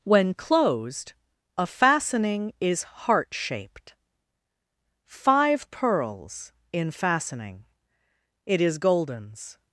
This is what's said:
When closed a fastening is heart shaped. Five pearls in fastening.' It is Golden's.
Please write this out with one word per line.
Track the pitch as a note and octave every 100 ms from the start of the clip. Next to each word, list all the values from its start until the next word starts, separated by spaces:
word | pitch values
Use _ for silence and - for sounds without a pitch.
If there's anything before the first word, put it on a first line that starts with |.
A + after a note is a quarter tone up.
When | - G#3 F#3
closed | F#3 - E4 C4 A#2+ A#2 C3 - _ _ _ _ -
a | F3+
fastening | - C4 D4 - A#3 G#3+ G#3 G#3+ -
is | F#3 F3
heart | - - - G3+ -
shaped. | - - A#2 G2 - - _ _ _ _ _ _ _ _ _ _ _
Five | _ - - C#4 D4 D4 -
pearls | - B3+ F#3 A#2 G2 D#2 - - _ _
in | F3 E3
fastening.' | - F#3 E3 - B2 G#2+ F#2+ - _ _ _ _ _ _ _ -
It | F#3
is | E3+ D3+
Golden's. | F#3+ F3+ D3 A#2 G#2+ G#2+ - - _